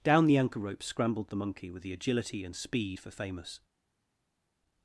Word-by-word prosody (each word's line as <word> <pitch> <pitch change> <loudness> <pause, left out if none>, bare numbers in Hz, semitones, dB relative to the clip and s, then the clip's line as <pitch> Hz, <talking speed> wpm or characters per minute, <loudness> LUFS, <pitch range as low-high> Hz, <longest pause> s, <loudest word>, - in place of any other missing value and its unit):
Down 155 +2 +9
the 145 -2 +9
anchor 125 -3 +2
rope 100 -2 -6
scrambled 115 -4 -1
the - - -8
monkey 100 -2 -4
with 90 +1 -12
the 95 -1 -6
agility 110 0 -1
and 90 0 -10
speed 100 -3 -3
for - - -14
famous. 95 -3 -8
100 Hz, 175 wpm, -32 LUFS, 95-125 Hz, -, Down